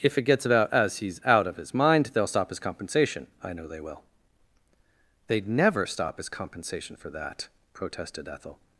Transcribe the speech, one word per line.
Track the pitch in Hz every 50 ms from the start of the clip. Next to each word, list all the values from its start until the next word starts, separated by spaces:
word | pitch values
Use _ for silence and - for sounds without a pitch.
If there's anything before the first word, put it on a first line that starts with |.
If | - 139 -
it | 139 120
gets | 135 139 127 -
about | 120 120 113 107 -
as | - - 110 98 -
he's | - 107 95 85 - -
out | 127 120 107 95
of | 90 87
his | - 78 - -
mind, | 127 143 156 160 156 143
they'll | 110 - 113 101
stop | 95 - 104 92 -
his | 95 -
compensation, | - 98 87 - 98 90 - 151 147 - - 71 64 _ _ _
I | - 92
know | 87 85 80
they | 78 80 80
will." | 76 78 73 - _ _ _ _ _ _ _ _ _ _ _ _ _ _ _ _ _ _ _ _ _ _ _ _ _
"They'd | - 117 110 95 104
never | 113 135 180 220 175 104 90
stop | - - - 87 78 - -
his | 80 -
compensation | - - 98 87 - 85 82 - - 82 - - -
for | - - 80
that," | 71 80 80 80 - - - - _ _ _ _
protested | _ - 98 87 - - 85 - - 78 73 78
Ethel. | 73 - - 76 71 _ _ _ _